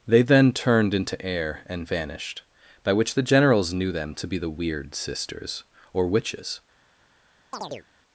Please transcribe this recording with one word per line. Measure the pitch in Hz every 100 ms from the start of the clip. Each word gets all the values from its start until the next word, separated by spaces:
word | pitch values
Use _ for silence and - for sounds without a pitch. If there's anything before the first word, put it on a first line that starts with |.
| -
They | 117
then | 123 135 135
turned | 123 127 113 104
into | 98 90 -
air | 92 90 78 76 -
and | 90 82
vanished; | 87 76 71 - - _ _ _ _
by | -
which | 101 113
the | -
generals | 127 135 143 110 85
knew | 90 95
them | 82 76
to | 76
be | 87 90
the | 82
weird | 78 85 76 71
sisters, | - - - - - - - - _ _
or | 95 90
witches. | 104 - - - - _ _ _ _ _ _ _ _ _ 202 175 120 _ _ _